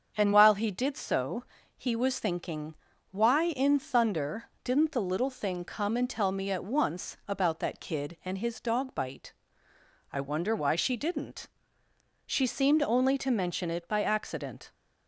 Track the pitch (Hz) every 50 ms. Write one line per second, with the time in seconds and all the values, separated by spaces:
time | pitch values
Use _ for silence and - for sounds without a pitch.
0 | _ _ _ - 208 202 202 208 208 214 208 196 220 214 185 - 247 285 262 -
1 | - - 180 135 127 135 170 240 - _ - - _ _ _ _ - 254 226 226
2 | 247 262 - - - 202 170 175 - - 160 151 151 156 156 - _ _ _ _
3 | _ _ - 196 214 233 269 302 339 349 311 - 269 285 285 277 - - - 240
4 | 233 220 196 160 143 143 170 226 - _ _ _ _ - 254 285 320 302 - 240
5 | 196 180 180 190 247 269 - - - 196 180 180 175 - - - 208 208 226 240
6 | 247 247 - 233 208 190 190 190 196 196 196 165 - 196 247 294 247 156 165 180
7 | - - - _ _ - 202 - 190 170 160 _ 180 147 - - - - 165 143
8 | 143 151 170 _ _ 185 190 185 214 233 226 - - 233 226 247 269 262 _ 165
9 | 131 131 135 - - - _ _ _ _ _ _ _ _ _ _ _ _ _ _
10 | _ _ - 143 139 139 147 156 175 202 226 185 147 143 160 170 - - 254 214
11 | - 330 359 - 135 113 - - - _ _ _ _ _ _ _ _ _ _ _
12 | _ _ _ _ _ - - - 269 240 - - 269 277 294 311 294 - 233 254
13 | 262 262 277 262 - 277 240 208 185 180 - - 190 165 165 175 - _ 214 214
14 | 202 208 214 214 - - - 143 147 135 113 - - - _ _ _ _ _ _
15 | _